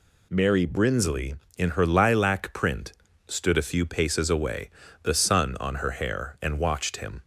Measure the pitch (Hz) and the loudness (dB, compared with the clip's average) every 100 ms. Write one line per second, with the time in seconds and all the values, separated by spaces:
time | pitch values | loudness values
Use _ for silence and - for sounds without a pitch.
0 | _ _ _ 92 98 98 87 - 117 131 | _ _ _ 2 4 4 2 2 2 4
1 | 90 67 65 73 _ - 90 87 87 87 | 0 -2 -6 -10 _ -4 -2 2 4 4
2 | 110 113 98 98 - - 95 58 - - | 4 4 2 0 -6 -4 -2 -2 -10 -18
3 | _ _ - - 90 80 - 87 78 - | _ _ -12 -4 2 2 0 -2 -2 -2
4 | 78 - 82 80 73 52 - - - - | -2 0 0 0 -2 -6 -10 -18 -20 -8
5 | - 78 - 98 67 64 69 69 67 - | -2 0 2 2 2 -4 -6 -4 -6 -4
6 | 64 50 64 - 78 76 85 73 - - | -6 -6 -10 -8 -6 -2 -2 -2 -6 -8
7 | 55 58 | -12 -12